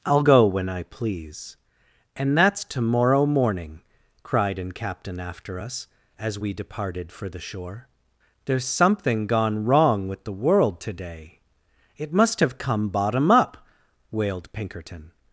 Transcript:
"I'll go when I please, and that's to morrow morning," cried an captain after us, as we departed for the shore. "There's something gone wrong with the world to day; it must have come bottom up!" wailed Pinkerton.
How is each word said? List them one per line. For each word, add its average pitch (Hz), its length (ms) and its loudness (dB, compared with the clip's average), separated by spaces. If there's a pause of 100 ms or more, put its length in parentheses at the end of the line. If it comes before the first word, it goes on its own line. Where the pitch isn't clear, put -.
"I'll 147 180 2
go 135 260 8
when 95 220 0
I 90 160 -6
please, 85 720 -8 (580)
and 139 240 0
that's 196 260 4
to - 160 -6
morrow 123 460 4
morning," 98 540 0 (420)
cried 101 360 0
an 90 140 -6
captain 95 460 -8
after 90 400 -10
us, 104 300 -10 (320)
as 107 200 -6
we 104 160 -4
departed 90 600 -8
for - 160 -10
the 87 100 -10
shore. 95 500 -12 (580)
"There's 131 180 0
something 147 640 0
gone 107 380 0
wrong 120 440 4
with 95 160 -8
the 107 80 -10
world 120 500 0
to 110 100 -8
day; 85 480 -14 (560)
it 151 160 -8
must 214 280 2
have 131 180 2
come 107 300 -2
bottom 107 420 0
up!" - 360 2 (440)
wailed 101 420 -4
Pinkerton. 85 600 -10 (220)